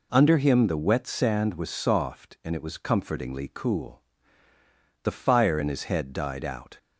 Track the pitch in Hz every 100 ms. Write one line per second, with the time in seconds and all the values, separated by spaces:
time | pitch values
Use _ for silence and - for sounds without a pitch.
0 | _ 127 147 160 139 123 107 78 80 123
1 | - - 120 107 107 85 82 - - 101
2 | 67 - - - 82 80 78 - - 110
3 | - 76 65 67 69 - 127 92 62 60
4 | _ _ _ _ _ _ _ _ _ _
5 | - - - 123 104 76 73 69 - 87
6 | 67 67 71 67 69 64 - - _